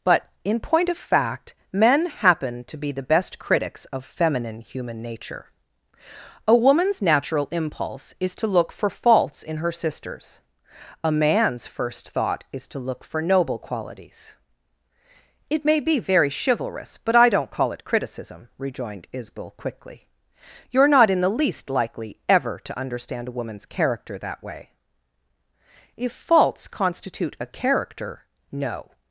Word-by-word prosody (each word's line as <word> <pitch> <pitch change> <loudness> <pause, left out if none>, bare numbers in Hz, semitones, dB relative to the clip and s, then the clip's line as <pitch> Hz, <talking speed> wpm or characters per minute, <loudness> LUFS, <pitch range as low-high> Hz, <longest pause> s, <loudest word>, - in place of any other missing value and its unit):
"But, - - +4
in 220 +3 0
point 325 +8 +2
of 350 - -1
fact, - - 0 0.2
men 245 - +5
happen 150 - +2
to 155 - -8
be 145 0 -4
the 135 -1 -7
best 160 +7 +2
critics - - 0
of 130 -1 -8
feminine 125 -11 -1
human 115 -1 -8
nature. 115 -1 -9 1.0
A 225 - +8
woman's 300 +11 +4
natural 150 -4 +2
impulse 155 -4 -4
is 185 -1 +1
to 220 - -1
look 175 -5 +3
for 205 - -1
faults 225 -6 +3
in 155 0 -6
her 170 +2 -1
sisters; 165 -2 -4 0.6
a 160 - +2
man's 150 -5 +2
first 120 0 -4
thought - - -2
is - - -5
to - - -4
look 130 0 -6
for 160 - -4
noble 180 +1 +2
qualities." - - -7 1.1
"It 310 0 0
may 305 +1 +4
be 315 -1 +1
very 185 -9 +3
chivalrous, 245 - -1
but 230 - -1
I 240 0 +10
don't 195 - 0
call - - 0
it - - -11
criticism," 120 - -3
rejoined 125 -8 -7
Isbel 125 -4 -7
quickly. - - -11 0.6
"You're 265 +3 +6
not 255 -8 +7
in 185 -1 +1
the 180 - +3
least 260 - 0
likely 115 -4 -3
ever - - +4
to - - -7
understand 120 -1 -5
a 125 0 -9
woman's 110 -4 -7
character - - -2
that - - -8
way." - - -12 1.2
"If 245 0 -4
faults 335 +6 +3
constitute - - -2
a - - -5
character 270 +2 -3 0.3
no. - - -6
160 Hz, 150 wpm, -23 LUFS, -, 1.2 s, I